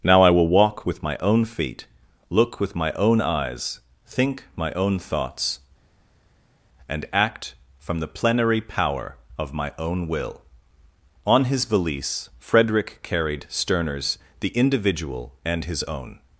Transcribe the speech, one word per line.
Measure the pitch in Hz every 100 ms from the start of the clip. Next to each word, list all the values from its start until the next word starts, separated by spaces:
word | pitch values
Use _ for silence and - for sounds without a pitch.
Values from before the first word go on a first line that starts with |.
"Now | 92 92
I | 92
will | 87 82
walk | 92 107 -
with | - 80
my | 78 -
own | 92 113
feet, | 110 - 69 55 - _ _ _ _
look | 90 117 -
with | 95
my | 85 80
own | - 107 113
eyes, | 78 78 65 62 - - _ _ _
think | - 135 135 -
my | - 80
own | 90 98 95
thoughts, | - 78 65 - - - _ _ _ _ _ _ _ _ _ _ _ _ -
and | 76 -
act | 98 110 - - - _ _
from | - 85
the | 78
plenary | - 117 120 117 113
power | 110 - 80 69 50 - _ -
of | 73
my | 73 71 -
own | 82 90 82
will." | 80 58 - _ - _ _ _ _ _ _ -
On | 123 127
his | 135 110
valise, | 104 82 69 - - - -
Frederick | - 113 113 107 - -
carried | - 85 78 73 -
Stirner's | - - 90 82 71 67 - - _
"The | 98 120
Individual | 131 131 101 80 78 62 60 _
and | 82 85 78
his | 80
Own." | - 71 60 - _